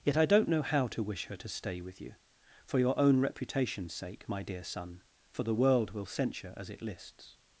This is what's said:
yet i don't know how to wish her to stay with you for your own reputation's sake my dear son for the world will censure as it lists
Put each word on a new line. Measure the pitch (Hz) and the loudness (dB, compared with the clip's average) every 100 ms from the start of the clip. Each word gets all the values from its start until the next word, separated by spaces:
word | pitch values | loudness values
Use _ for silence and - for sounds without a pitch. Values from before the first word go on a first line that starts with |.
yet | - 143 | 0 2
i | |
don't | 160 208 - | 6 6 6
know | 160 | 0
how | 139 151 123 | 2 0 2
to | - | -2
wish | 104 98 | -4 -4
her | - 101 | -8 -10
to | 107 | -8
stay | - 110 90 | -6 -6 -6
with | 90 92 | -8 -10
you | - - _ _ _ - | -14 -14 _ _ _ -20
for | - 131 | 0 2
your | 123 131 | 4 6
own | 143 131 | 6 6
reputation's | 135 - 123 139 127 - 85 | 4 -2 -4 -2 -2 -4 -8
sake | - 90 98 - | -8 -10 -10 -6
my | 98 | -6
dear | 95 92 | -4 -8
son | 90 95 90 87 _ _ _ | -8 -8 -8 -12 _ _ _
for | - | -4
the | 117 | -2
world | 110 131 127 110 | 4 4 4 2
will | 104 | -4
censure | 98 - 127 - 90 - | -6 -2 -2 -4 -12 -12
as | 92 | -12
it | 101 | -8
lists | 113 92 - - - - _ _ | -8 -8 -14 -20 -20 -20 _ _